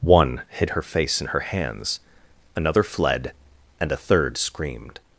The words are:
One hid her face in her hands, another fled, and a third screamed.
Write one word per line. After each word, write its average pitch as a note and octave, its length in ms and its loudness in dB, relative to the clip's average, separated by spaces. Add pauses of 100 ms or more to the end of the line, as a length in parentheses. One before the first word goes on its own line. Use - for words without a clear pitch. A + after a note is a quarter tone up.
One D#2 460 6
hid - 220 -4
her D#2+ 120 -4
face - 380 -2
in C#2+ 80 -6
her C#2+ 140 -4
hands, A#1+ 580 -6 (560)
another D#2+ 280 2
fled, B1+ 500 -2 (480)
and D2+ 100 -2
a - 60 -2
third C#2 400 2
screamed. - 640 -8 (180)